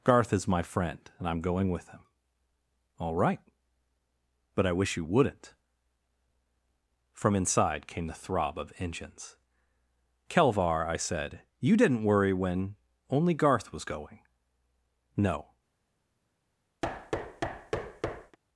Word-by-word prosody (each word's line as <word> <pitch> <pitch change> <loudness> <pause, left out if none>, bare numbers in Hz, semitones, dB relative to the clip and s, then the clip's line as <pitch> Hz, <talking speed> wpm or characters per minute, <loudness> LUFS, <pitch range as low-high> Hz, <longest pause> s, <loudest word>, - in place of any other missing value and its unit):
"Garth 120 -4 +6
is 100 - +1
my 90 -3 +2
friend 80 - -3 0.2
and 85 - -3
I'm 85 0 -2
going 90 +2 +1
with 85 -2 -5
him." - - -22 0.9
"All 85 -1 -4
right. - - +2 1.2
But 100 - +3
I 90 - +2
wish 95 +2 +1
you 85 - -3
wouldn't." 120 - +2 1.6
From 105 -2 +2
inside 95 -2 +3
came 85 -2 -7
the 80 -2 -11
throb - - -2
of - - -8
engines. 85 -3 -9 0.9
"Kelvar," 85 -5 +4
I 85 -1 -1
said, - - -4
"you 220 - +5
didn't 130 - +5
worry 100 -2 +5
when 95 +2 -2 0.3
only 165 +6 +4
Garth 145 -5 +3
was - - -9
going." - - -10 0.9
"No." 100 -3 -1
95 Hz, 115 wpm, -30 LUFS, 85-110 Hz, 1.6 s, Garth